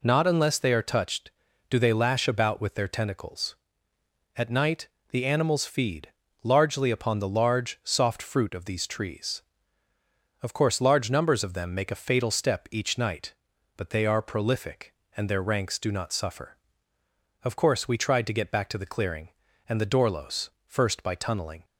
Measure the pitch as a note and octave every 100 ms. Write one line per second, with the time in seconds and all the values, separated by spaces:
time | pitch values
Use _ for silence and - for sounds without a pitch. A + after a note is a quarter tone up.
0 | A#2+ C3 F3 E3+ D3+ - C3 A#2 - A#2+
1 | F2+ - - _ _ _ _ B2 A#2 A2
2 | A#2+ C3 - A2+ A2 - G#2 - G2+ -
3 | G#2+ F#2 - - - - _ _ _ _
4 | _ _ _ - A#2+ B2 D3+ E3 - _
5 | _ B2+ C3 D3+ D#3+ D3 - - A#2+ D#2+
6 | - _ _ _ A2+ C3+ D#3 C#3 C3 A2
7 | - G#2+ G2 G#2 A#2 B2 B2 - - -
8 | B2 - - C#3 A2 F#2 F2+ F#2 - -
9 | G2 - - - _ _ _ _ _ _
10 | _ _ _ _ A#2+ - C#3 - B2+ C#3+
11 | A2+ C#3+ E3 B2 F#2+ F2 F2 F#2 G2 -
12 | - B2+ A#2 - - G2 - A2 - -
13 | A#2 D#2+ - _ _ _ _ - F#2+ A2
14 | G#2+ A2 - A2 G#2+ B2+ - - - _
15 | _ - G2+ G2 F#2+ G#2 F#2+ - A2 G2+
16 | F2 - G2 - - - _ _ _ _
17 | _ _ _ _ B2 - D#3+ C3 - A#2+
18 | - B2+ A2+ A2 G#2 G#2+ G2 G#2 F#2+ -
19 | F#2+ D#2 D#2+ _ _ _ - A2+ G#2 C3
20 | A#2+ E2 C2+ - - _ _ - A#2 -
21 | - F2+ - G#2+ D#2+ D#2+ _